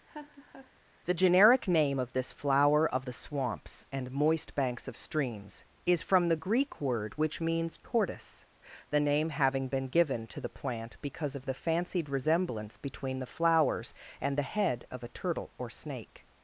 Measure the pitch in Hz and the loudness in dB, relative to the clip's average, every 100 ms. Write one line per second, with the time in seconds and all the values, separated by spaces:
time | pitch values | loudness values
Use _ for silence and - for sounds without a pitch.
0 | _ 302 285 - - 269 - _ _ _ | _ -16 -16 -20 -20 -20 -20 _ _ _
1 | - 170 185 180 208 254 - 170 147 135 | -2 2 6 8 8 6 4 4 4 2
2 | 127 127 127 - 143 135 147 151 156 135 | 0 0 -2 -2 0 4 4 4 2 0
3 | 131 - - 147 127 104 - - - 135 | -2 -4 -4 -2 -2 -4 -6 -6 -4 -6
4 | 127 135 151 165 - - 131 123 - - | -4 0 2 2 0 0 -2 -2 -4 -4
5 | - 156 131 107 101 - - _ - 175 | -2 0 0 -4 -4 -6 -6 _ 0 0
6 | - 185 175 160 180 240 277 - 139 117 | 4 2 4 0 2 0 0 -2 -2 0
7 | 107 - 156 - 165 165 165 - - 233 | -2 0 -2 0 0 0 -2 -6 -2 0
8 | 185 - - - - _ - - - 147 | 0 -2 -4 -4 -8 _ -20 -20 -2 0
9 | 147 147 160 143 135 135 131 135 131 165 | 2 2 0 0 0 0 -2 -2 2 2
10 | 151 120 113 - 131 - 139 117 113 - | 2 0 -4 -6 -8 -6 -4 -4 -8 -8
11 | 143 - 147 135 127 127 - 165 175 180 | -8 -4 -4 -4 -4 -4 0 0 0 -2
12 | 147 135 139 170 180 110 107 - 139 - | -2 -2 2 2 0 -4 -6 -6 -8 -6
13 | 135 131 127 - 165 165 139 95 117 - | -4 -4 -6 0 2 4 4 2 -4 -8
14 | - - 143 139 139 214 185 123 - 123 | -16 -6 -2 -2 -2 0 0 -2 -6 -10
15 | - - 180 139 92 - 120 - 151 131 | -10 -6 -4 -4 -6 -8 -4 -2 -4 -6
16 | 101 - _ _ | -10 -18 _ _